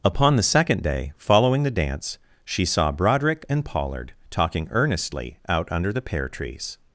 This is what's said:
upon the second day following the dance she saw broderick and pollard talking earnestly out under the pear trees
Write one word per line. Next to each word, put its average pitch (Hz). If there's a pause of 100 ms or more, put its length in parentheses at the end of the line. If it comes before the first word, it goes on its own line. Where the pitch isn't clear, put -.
upon 143
the 110
second 147
day 71
following 127
the 135
dance 76 (280)
she -
saw 80
broderick 135
and 147
pollard 67 (160)
talking 82
earnestly 85 (100)
out 82
under 87
the 127
pear 67
trees - (160)